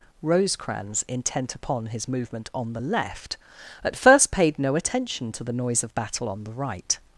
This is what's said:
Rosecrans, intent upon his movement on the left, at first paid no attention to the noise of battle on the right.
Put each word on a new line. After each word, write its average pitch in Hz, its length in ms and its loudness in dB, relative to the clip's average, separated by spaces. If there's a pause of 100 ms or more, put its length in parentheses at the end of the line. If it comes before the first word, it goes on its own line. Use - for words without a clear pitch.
(200)
Rosecrans, 123 840 0
intent 127 480 -4
upon 117 320 -4
his 110 200 -6
movement 123 460 -4
on 117 200 -4
the 113 80 -6
left, 143 580 -4 (480)
at - 120 -2
first 269 340 8
paid 156 280 4
no 139 160 2
attention 180 580 -2
to - 100 -10
the 120 100 -4
noise 123 300 0
of 117 120 -10
battle 113 340 -4
on 104 140 -6
the 107 80 -10
right. 123 480 -4 (180)